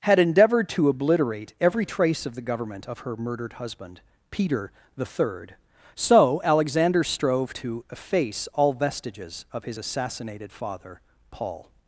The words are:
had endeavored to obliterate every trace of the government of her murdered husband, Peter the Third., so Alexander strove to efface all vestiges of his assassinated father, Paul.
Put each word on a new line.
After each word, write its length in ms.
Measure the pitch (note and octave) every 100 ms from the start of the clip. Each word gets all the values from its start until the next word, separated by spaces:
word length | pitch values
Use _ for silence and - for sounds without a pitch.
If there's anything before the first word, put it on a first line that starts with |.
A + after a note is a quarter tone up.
had 160 | - F#3+
endeavored 500 | F3 D#3+ A3 A#3 G3+
to 220 | - C#3+
obliterate 640 | C3 C#3 E3+ B2+ G#2+ G#2 _
every 240 | F3 G#3+
trace 400 | G#3 - E3 D#3
of 100 | C3+
the 60 | A#2+
government 460 | A#2+ A#2 A2 G2 -
of 120 | A#2+
her 160 | B2+
murdered 380 | A2+ A#2 A#2 A#2
husband, 480 | - A#2+ - F#2 F2 _ _ _
Peter 420 | - F#3 B2+ G2 _ _ -
the 80 |
Third., 500 | B2+ - C3 F2+ F#2 - _ _ _
so 480 | - - A#3 C#3 D3+
Alexander 600 | - D#3 D#3 D3+ E3+ F3+
strove 500 | D3+ - C3+ B2+ C3
to 280 | - B2 A2+ -
efface 560 | - - F#3 A#2+ - -
all 200 | - C#3+
vestiges 760 | B2 C#3+ - A#2+ G#2 F2 - -
of 140 | A#2
his 140 | B2+ A2
assassinated 760 | - C#3 B2+ - A2+ G#2+ G#2
father, 520 | - G#2+ F#2+ F#2 F2+ _ _ _
Paul. 400 | - G#2 E2+ - _